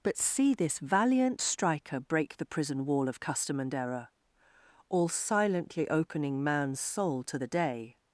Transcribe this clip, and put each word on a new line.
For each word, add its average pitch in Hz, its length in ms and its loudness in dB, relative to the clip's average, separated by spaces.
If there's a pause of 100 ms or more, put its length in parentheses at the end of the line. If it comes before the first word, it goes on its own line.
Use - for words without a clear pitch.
But - 140 0
see - 360 4
this 170 260 0
valiant 247 600 2
striker 156 580 0
break 156 380 0
the - 80 -4
prison 143 400 -2
wall 139 220 2
of 127 120 -4
Custom 143 400 -2
and 131 140 -4
Error, 123 360 -4 (800)
all 175 180 2
silently 190 800 0
opening 147 540 0
man's 143 360 0
soul 156 440 -2
to - 140 -6
the 127 120 -4
day 123 500 -4 (160)